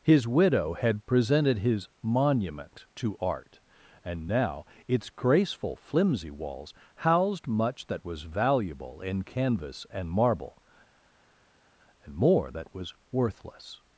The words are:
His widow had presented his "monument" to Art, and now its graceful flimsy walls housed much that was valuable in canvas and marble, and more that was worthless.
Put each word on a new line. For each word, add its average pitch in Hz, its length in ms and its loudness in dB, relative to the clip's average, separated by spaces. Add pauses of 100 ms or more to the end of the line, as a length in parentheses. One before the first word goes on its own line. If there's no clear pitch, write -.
His 143 240 6
widow 120 460 2
had 107 320 0
presented 127 540 4
his 107 280 0 (140)
"monument" 113 960 0
to 104 240 -4
Art, 76 400 -4 (440)
and 87 280 -6
now 98 360 0 (220)
its 123 240 -2
graceful 127 640 0
flimsy 139 560 0
walls 71 420 -10 (240)
housed 180 520 0
much 113 380 -2
that 92 180 -6
was 82 180 -8
valuable 82 760 -2
in 95 220 -4
canvas 107 680 -4
and 92 180 -6
marble, 107 540 0 (1400)
and 73 100 -16
more 98 380 2
that 80 240 -10
was 92 180 -10 (160)
worthless. - 720 -4 (160)